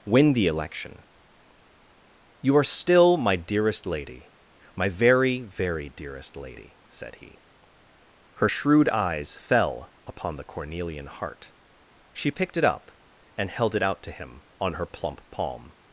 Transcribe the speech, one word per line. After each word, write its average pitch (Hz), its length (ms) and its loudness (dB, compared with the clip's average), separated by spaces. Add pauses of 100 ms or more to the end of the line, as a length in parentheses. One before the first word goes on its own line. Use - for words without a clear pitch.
"Win 139 280 6
the 110 140 4
election." - 560 -4 (1400)
"You 139 160 4
are 147 60 6
still 175 540 6
my 107 180 2
dearest 104 500 -2
lady 71 460 -8 (440)
my 92 140 0
very 127 540 4
very 85 460 -4
dearest 69 460 -14
lady," 65 420 -16 (120)
said - 260 -14
he. - 240 -20 (960)
Her 107 140 2
shrewd 147 420 4
eyes 85 460 -2
fell 76 560 0 (160)
upon 80 300 -8
the 69 60 -12
cornelian 78 640 -8
heart. - 440 -12 (600)
She - 180 -4
picked - 260 -6
it 160 60 2
up - 280 0 (460)
and 98 120 -2
held 110 260 -2
it 98 80 0
out 95 200 -2
to - 80 -12
him 65 320 -16 (180)
on 92 140 -2
her 87 100 -4
plump - 360 -8 (100)
palm. 65 420 -8 (200)